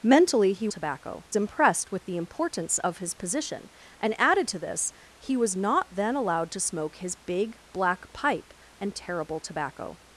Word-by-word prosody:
Mentally 250 Hz, -, +8 dB
he 215 Hz, +3 st, -3 dB
tobacco 155 Hz, -9 st, -6 dB
impressed 210 Hz, -, +4 dB
with 190 Hz, -2 st, -5 dB
the 180 Hz, -2 st, -5 dB
importance 175 Hz, -, -1 dB
of 180 Hz, -1 st, -2 dB
his 175 Hz, -2 st, -3 dB
position, 295 Hz, -, -4 dB, 0.3 s
and 220 Hz, 0 st, 0 dB
added 365 Hz, +3 st, +6 dB
to -, -, -2 dB
this -, -, -1 dB, 0.3 s
he 265 Hz, -1 st, -1 dB
was 230 Hz, -6 st, +2 dB
not 195 Hz, -2 st, +2 dB
then 210 Hz, +6 st, 0 dB
allowed 165 Hz, -11 st, 0 dB
to 195 Hz, -, -5 dB
smoke 155 Hz, -4 st, -1 dB
his 180 Hz, 0 st, -5 dB
big, 205 Hz, +6 st, -3 dB
black 180 Hz, -1 st, 0 dB
pipe 290 Hz, 0 st, -1 dB, 0.3 s
and 200 Hz, 0 st, -5 dB
terrible 160 Hz, -2 st, -5 dB
tobacco. -, -, -7 dB
190 Hz, 165 wpm, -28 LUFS, 175-230 Hz, 0.3 s, Mentally